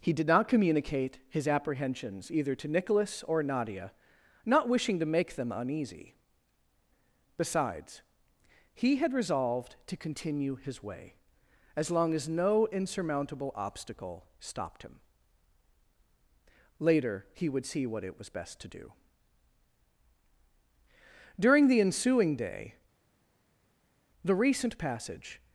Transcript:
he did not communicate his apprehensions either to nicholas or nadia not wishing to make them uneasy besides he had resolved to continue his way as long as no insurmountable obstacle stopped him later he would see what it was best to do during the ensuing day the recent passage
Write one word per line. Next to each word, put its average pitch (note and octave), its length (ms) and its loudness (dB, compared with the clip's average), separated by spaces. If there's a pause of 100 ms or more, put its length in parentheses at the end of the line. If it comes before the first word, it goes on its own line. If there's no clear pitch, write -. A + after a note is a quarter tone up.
he E3 120 0
did D3+ 120 0
not E3+ 220 6
communicate D#3 720 2 (100)
his D3+ 180 -2
apprehensions C3+ 840 -2
either C#3+ 240 0
to - 120 -10
nicholas G3 560 0
or D#3+ 200 0
nadia A2 500 -4 (500)
not C4 240 4
wishing A#3 320 2
to D#3+ 60 2
make D#3+ 300 0
them A#2+ 160 -4
uneasy B2 640 -6 (1200)
besides B2 640 -4 (720)
he C4+ 220 2
had C4+ 180 0
resolved C3+ 600 0 (100)
to - 120 -8
continue C#3+ 580 -4
his B2+ 260 -10
way - 340 -12 (600)
as D#3 160 -2
long E3 240 2
as D#3 120 -2
no G3 440 2
insurmountable D3 840 -2
obstacle G2 680 -8 (140)
stopped - 440 -10
him - 180 -18 (1800)
later C3+ 560 2
he E3+ 140 -4
would C3 180 -4
see C#3+ 180 -4
what A2 200 -6
it F#2 140 -10
was G#2 120 -16
best - 300 -12
to - 80 -14
do - 240 -16 (2500)
during C#4 260 8
the B3+ 140 6
ensuing G3 560 2
day G#2+ 400 -8 (1500)
the F#3 100 4
recent B3 440 2
passage - 640 -8 (140)